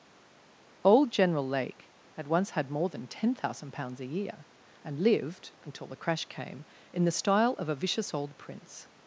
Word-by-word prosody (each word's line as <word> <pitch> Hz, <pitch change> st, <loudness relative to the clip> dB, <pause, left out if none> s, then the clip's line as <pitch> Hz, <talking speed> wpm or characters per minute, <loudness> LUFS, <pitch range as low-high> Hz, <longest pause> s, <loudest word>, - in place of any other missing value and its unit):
Old 235 Hz, +7 st, +8 dB
General 175 Hz, -, +3 dB
Lake 130 Hz, -1 st, -4 dB, 0.2 s
had 155 Hz, -2 st, -10 dB
once 175 Hz, +6 st, +2 dB
had 145 Hz, -3 st, -2 dB
more 155 Hz, +6 st, -1 dB
than 125 Hz, -, -10 dB
ten 230 Hz, -, 0 dB
thousand 145 Hz, -, -6 dB
pounds 125 Hz, -2 st, -8 dB
a -, -, -7 dB
year, 155 Hz, +1 st, -6 dB, 0.4 s
and 150 Hz, 0 st, -7 dB
lived, 185 Hz, -, +1 dB
until 145 Hz, -3 st, -12 dB
the 130 Hz, -, -12 dB
crash 165 Hz, +1 st, -1 dB
came, 145 Hz, -, -11 dB, 0.3 s
in 175 Hz, -1 st, +2 dB
the 170 Hz, -, +4 dB
style 210 Hz, +8 st, +4 dB
of 180 Hz, -9 st, -6 dB
a 155 Hz, -, +1 dB
vicious 185 Hz, +8 st, -2 dB
old 145 Hz, -1 st, -5 dB
prince. -, -, -15 dB
160 Hz, 180 wpm, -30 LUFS, 145-195 Hz, 0.4 s, Old